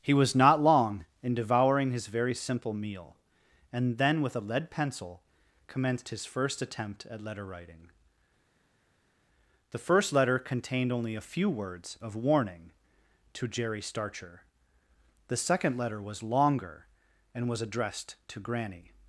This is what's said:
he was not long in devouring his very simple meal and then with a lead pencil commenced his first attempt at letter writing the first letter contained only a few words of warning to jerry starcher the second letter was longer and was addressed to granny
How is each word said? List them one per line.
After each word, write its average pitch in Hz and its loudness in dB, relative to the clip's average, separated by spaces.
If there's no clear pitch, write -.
he 143 2
was 139 4
not 139 8
long 120 6
in 123 -2
devouring 127 4
his 120 -4
very 120 -2
simple 117 -4
meal 104 -10
and 120 -2
then 147 2
with 127 -4
a 120 -2
lead 117 -4
pencil 101 -6
commenced 131 -4
his 107 -10
first 135 -4
attempt 107 -8
at 107 -12
letter 104 -10
writing 85 -16
the 117 -8
first 190 2
letter 127 4
contained 127 -2
only 113 -4
a - -12
few 190 0
words 92 -8
of 110 -10
warning 110 0
to 123 -6
jerry 110 -4
starcher 98 -10
the 123 -2
second 165 0
letter 110 -4
was 101 -10
longer 120 0
and 120 -4
was 117 -2
addressed 107 -6
to - -12
granny 104 -8